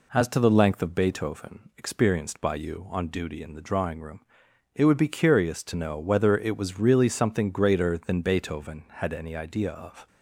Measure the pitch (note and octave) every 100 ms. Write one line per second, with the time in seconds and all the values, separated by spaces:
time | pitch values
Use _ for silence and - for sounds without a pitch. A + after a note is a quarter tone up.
0 | _ B2+ A#2+ C3 A#2 G#2+ G2+ - F2 E2+
1 | F#2 - D2+ - - - - - - -
2 | A2+ F2 D2+ - D#2 D2+ D2+ D#2+ G2 F#2+
3 | E2 F2+ E2+ D#2+ D#2+ D#2 E2 G2 F2+ D#2+
4 | D#2 F2 _ _ _ _ _ - D3+ C#3+
5 | D3+ - E3 C3 E2+ D#2 - E2+ D#2+ D2+
6 | E2+ G#2 G#2+ G#2 A2 G2+ F#2+ F#2+ A2+ C3
7 | B2 - A2 A2 G#2 F#2+ G2+ F#2+ F2 E2+
8 | - F2+ E2+ F#2 - D2+ D2+ D2+ - -
9 | E2+ D#2+ E2 D#2+ D#2+ G2+ G2 E2 F2 -
10 | - _